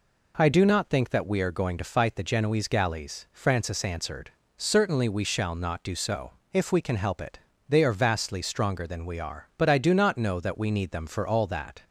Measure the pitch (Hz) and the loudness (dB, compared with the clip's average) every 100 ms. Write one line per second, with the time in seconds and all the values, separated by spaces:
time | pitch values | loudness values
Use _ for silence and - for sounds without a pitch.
0 | _ _ _ - 156 165 196 208 165 139 | _ _ _ 2 4 6 6 4 2 0
1 | 120 113 85 101 92 85 92 87 90 - | 2 -2 0 0 0 0 -2 -2 -2 2
2 | 117 - 92 117 107 110 101 110 92 80 | 2 0 -2 0 0 -2 0 0 0 -4
3 | 73 - - - 151 127 - 98 104 85 | -10 -14 -18 -2 0 2 0 -4 -4 -6
4 | - 67 - _ _ _ - 208 202 139 | -8 -10 -14 _ _ _ 2 2 4 2
5 | 120 101 101 - 90 85 87 85 - 90 | 0 0 -2 -2 -2 -2 -4 -4 -6 -6
6 | - 98 64 _ _ 190 - 180 - 107 | -4 -6 -8 _ _ -2 2 0 0 -2
7 | 101 92 - - _ _ - 147 147 95 | -2 -4 -10 -14 _ _ 2 4 4 4
8 | 120 110 - 95 - - 104 90 82 87 | 2 2 -2 -6 -6 -2 -2 -2 -6 -6
9 | 85 85 78 73 - - 156 143 135 185 | -6 -6 -8 -10 -18 0 4 4 4 4
10 | 202 - 110 90 90 - 107 104 92 82 | 2 0 -2 0 -4 -2 0 0 -2 -6
11 | 80 - 98 113 101 82 60 - _ | -6 -4 -2 0 0 -4 -8 -16 _